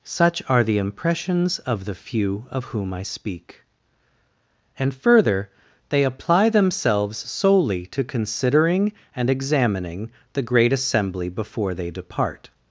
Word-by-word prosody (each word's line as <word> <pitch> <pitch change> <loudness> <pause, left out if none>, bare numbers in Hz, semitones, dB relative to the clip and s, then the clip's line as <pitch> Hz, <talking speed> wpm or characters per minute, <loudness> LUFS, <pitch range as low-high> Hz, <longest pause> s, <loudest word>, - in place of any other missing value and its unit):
Such 170 0 +2
are 125 -2 +5
the 110 -2 +1
impressions 170 - -1
of 115 -7 -4
the 100 - -5
few 100 +4 -4
of 130 -2 -5
whom 100 -7 -5
I 90 0 -6
speak. 95 -3 -9 1.1
And 135 0 -1
further, 130 - +4 0.4
they 140 -1 +3
apply 170 - +3
themselves 115 - +2
solely 145 - +2
to 135 +7 -3
considering 150 - +1 0.2
and 125 -1 -1
examining 115 - -1 0.2
the 140 - -1
great 120 +1 +4
assembly 100 -9 0
before 100 +1 -4
they 90 -1 -6
depart. 85 - -5
120 Hz, 130 wpm, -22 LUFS, 100-150 Hz, 1.1 s, are